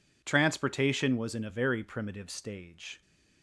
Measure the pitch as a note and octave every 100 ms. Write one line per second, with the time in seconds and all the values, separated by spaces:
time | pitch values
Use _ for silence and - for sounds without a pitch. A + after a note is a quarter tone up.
0 | _ _ - C#3+ D#3 - C3+ - C3+ C#3
1 | C#3 A#2+ A2+ A2+ G#2+ G2+ C3 A#2 G#2 A#2+
2 | G#2 G2+ F#2 - A2 G2 F2 E2+ - -
3 | _ _ _ _